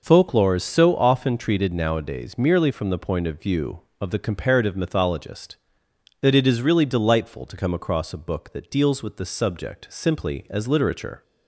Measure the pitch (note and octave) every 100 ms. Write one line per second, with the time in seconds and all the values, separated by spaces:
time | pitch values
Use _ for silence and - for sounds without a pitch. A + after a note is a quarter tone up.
0 | - E3+ F#3 A#2 G2 F2+ - - E3+ F3
1 | B2 B2+ C3+ A#2+ - G2+ G2 F2 D#2+ D#2+
2 | D2 B1+ A#1+ - C3+ F3+ D#3 - G2+ F2+
3 | - F2+ E2+ D2+ G2+ F2 C2 C2 _ _
4 | F#2 G#2 - G2+ B2+ C3 G#2+ F#2 F2 G2
5 | F2+ E2 - - - - _ _ _ _
6 | _ _ C3+ C3+ C3 A#2 C3 E3+ C#3+ B2
7 | G#2+ A#2 F#2+ - B1+ - F#2 F2 - E2
8 | D2+ D#2+ D#2 D#2 - - - C#3 C#3+ C3+
9 | G#2+ - F#2 - G#2+ E2 C2+ - - -
10 | E3 D#3 E2 C#2+ - G#2 A2+ D3+ G#2+ D#2
11 | - - _ _